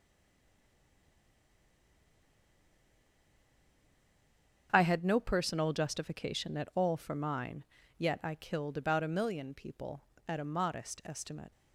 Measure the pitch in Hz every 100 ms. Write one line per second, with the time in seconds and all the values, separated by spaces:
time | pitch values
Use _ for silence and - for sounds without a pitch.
0 | _ _ _ _ _ _ _ _ _ _
1 | _ _ _ _ _ _ _ _ _ _
2 | _ _ _ _ _ _ - _ _ _
3 | _ _ _ _ _ _ - _ - _
4 | _ _ _ _ - _ - 190 170 175
5 | 180 220 - 185 - 160 156 151 151 -
6 | 151 156 - - - 151 151 - 180 165
7 | - 147 151 135 123 147 - - - _
8 | 165 143 165 156 - 160 147 143 147 160
9 | 160 165 226 170 135 139 - - - -
10 | _ - - 160 147 160 180 123 - -
11 | - 147 - 151 147 _ _